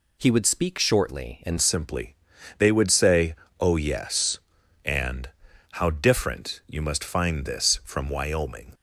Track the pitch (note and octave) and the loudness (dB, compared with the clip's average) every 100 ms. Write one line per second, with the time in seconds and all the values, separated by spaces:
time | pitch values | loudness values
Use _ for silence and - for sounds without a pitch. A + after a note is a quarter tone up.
0 | _ _ C3 A2+ - - F3+ - - G#2+ | _ _ 2 4 2 0 -4 -2 2 2
1 | F2+ C2+ A#1+ - - E2 - F2+ D2+ B1 | 0 -4 -10 -10 -6 0 0 0 -4 -8
2 | - _ _ _ - - G#2+ G#2+ G2 - | -8 _ _ _ -20 2 4 4 2 4
3 | G2+ F2 E2 D#2+ _ _ F2+ E2+ D2 A#1+ | 6 4 2 -4 _ _ 2 2 0 -4
4 | - - - - _ _ _ _ - C#2+ | -4 -4 -4 -6 _ _ _ _ -6 -4
5 | B1+ B1+ B1 _ - - _ - F2 D2+ | -4 -8 -12 _ -20 -20 _ -4 -2 2
6 | A#2 B2+ - A#1+ - - _ D2 D2+ D2 | 4 4 0 -8 -12 -16 _ -6 -4 -4
7 | - F2+ F2 D2+ C2 A#1 - - - - | -4 0 0 -2 -6 -2 0 -2 -4 -6
8 | C#2 C#2 C#2+ D#2 C#2 A1 - - | -4 -4 -4 -4 -4 -10 -18 -20